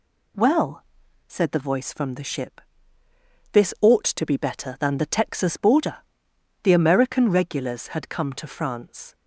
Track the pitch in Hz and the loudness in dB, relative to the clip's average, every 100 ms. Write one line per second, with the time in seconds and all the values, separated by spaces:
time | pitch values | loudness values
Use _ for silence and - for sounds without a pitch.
0 | _ _ _ - 240 339 147 147 _ _ | _ _ _ 0 2 4 0 -6 _ _
1 | _ _ _ - 165 143 135 135 - - | _ _ _ -2 -2 -2 -2 -4 -6 -6
2 | 135 127 139 - 127 - _ _ _ _ | -6 -6 -8 -8 -10 -14 _ _ _ _
3 | _ _ _ _ _ 208 208 - 208 240 | _ _ _ _ _ 2 2 2 4 4
4 | - - 156 139 135 - 135 127 143 139 | 2 -4 -2 -2 -2 -6 -10 -4 -2 0
5 | 156 - 220 - 180 - 208 294 165 - | -2 -2 -4 -2 -4 2 2 2 0 -10
6 | _ _ _ _ _ _ 175 175 160 190 | _ _ _ _ _ _ 2 4 6 4
7 | 254 - 240 180 180 147 127 123 - 156 | 2 2 2 2 0 -4 -6 -8 -8 -10
8 | - - 143 131 143 - 143 120 120 - | -8 -6 -6 -6 -14 -8 -6 -6 -12 -20
9 | - _ | -20 _